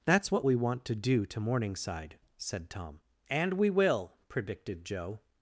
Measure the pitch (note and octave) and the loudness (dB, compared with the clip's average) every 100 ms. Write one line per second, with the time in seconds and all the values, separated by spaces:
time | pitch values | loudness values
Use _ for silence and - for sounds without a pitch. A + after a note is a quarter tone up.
0 | - F#3+ - G3 C3+ B2 A#2+ B2 - A2+ | 4 2 4 2 4 4 2 -2 -4 -2
1 | B2 B2+ G2+ - G#2+ B2+ G#2+ F#2+ - E2 | 2 2 2 -4 0 0 0 -4 -6 -6
2 | D#2 - _ _ - F#2+ E2 G#2 E2 - | -10 -16 _ _ -8 -8 -8 -10 -10 -12
3 | _ _ _ C#3+ F3+ F#3 G#3 F#3+ G3 A#2 | _ _ _ -2 -2 2 2 4 4 2
4 | F#2 _ _ - G#2 F#2+ - F2 F2 G2 | -2 _ _ -6 -4 -8 -8 -8 -6 -6
5 | F2 A2 _ _ | -6 -10 _ _